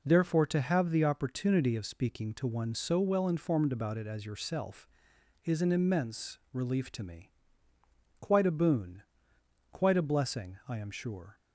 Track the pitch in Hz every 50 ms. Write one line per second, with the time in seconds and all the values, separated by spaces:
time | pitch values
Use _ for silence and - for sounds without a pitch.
0 | _ 139 165 175 180 - - 160 151 - - 156 127 131 175 185 180 170 160 160
1 | 156 147 143 _ 143 131 _ - - 202 196 180 139 123 117 113 101 - - _
2 | 127 117 _ - 110 107 107 - 139 123 113 117 113 113 113 - - - 170 180
3 | 202 190 190 185 185 180 170 160 - - 170 156 151 143 131 110 113 107 110 113
4 | 107 107 110 107 101 107 104 - - - 165 151 107 - - - - _ _ _
5 | _ _ _ _ _ _ _ _ _ 165 165 156 175 175 175 175 180 180 185 165
6 | 123 113 113 - - - - _ _ _ - 127 127 120 131 135 131 - - -
7 | 104 87 85 85 85 _ _ _ _ _ _ _ _ _ _ _ _ _ _ _
8 | _ _ _ _ - - 202 202 190 185 160 147 170 170 147 113 95 90 90 95
9 | - _ _ _ _ _ _ _ _ _ _ _ _ _ - - 185 190 190 180
10 | 160 139 147 143 135 - - 117 95 92 92 - _ - 120 110 104 101 - -
11 | - 123 104 90 85 95 - _ _ _